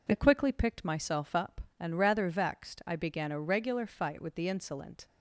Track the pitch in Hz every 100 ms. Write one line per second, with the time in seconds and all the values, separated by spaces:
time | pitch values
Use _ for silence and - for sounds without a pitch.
0 | - - 285 285 277 - 233 - 170 156
1 | - 151 147 170 190 - - _ 170 165
2 | 202 214 185 170 165 - - - - 165
3 | 165 156 151 147 151 202 240 247 220 -
4 | 156 151 160 - 175 190 - 139 - -
5 | - _